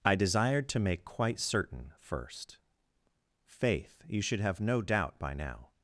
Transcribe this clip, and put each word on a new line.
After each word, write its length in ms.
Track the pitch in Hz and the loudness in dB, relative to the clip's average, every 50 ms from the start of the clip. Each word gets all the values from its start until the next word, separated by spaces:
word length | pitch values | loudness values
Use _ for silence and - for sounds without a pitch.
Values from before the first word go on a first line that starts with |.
| - | 6
"I 120 | 101 98 | 4 4
desired 520 | 95 101 90 98 107 113 127 139 143 135 - | 6 4 4 4 4 4 4 2 0 -2 0
to 100 | - 127 | -2 0
make 260 | 104 95 87 85 - | 2 2 0 -2 -6
quite 340 | - - - 117 113 120 - | -14 -4 -2 -2 -2 0 -2
certain 540 | - - - 104 - - - 62 64 71 - | -4 0 0 0 0 -2 -8 -12 -12 -14 -18
first." 600 | _ - - - 64 60 - - - - - - _ _ _ _ _ _ _ _ _ _ _ _ _ _ _ _ _ _ | _ -8 -8 -6 -6 -6 -10 -14 -16 -16 -16 -20 _ _ _ _ _ _ _ _ _ _ _ _ _ _ _ _ _ _
"Faith, 580 | _ - - 131 120 98 71 - - - - - | _ -6 0 2 2 2 0 -2 -8 -20 -20 -12
you 140 | - - 104 | -4 -4 -2
should 180 | 101 - 120 98 | -2 -2 -2 0
have 200 | 104 101 92 - | 0 -2 0 0
no 220 | 104 110 123 120 | 0 0 0 0
doubt 380 | 104 - 107 104 85 65 - _ | 0 2 2 2 2 0 -4 _
by 140 | 76 69 69 | -6 -6 -4
now." 360 | 71 76 67 58 52 - _ _ _ | -4 -6 -6 -8 -10 -16 _ _ _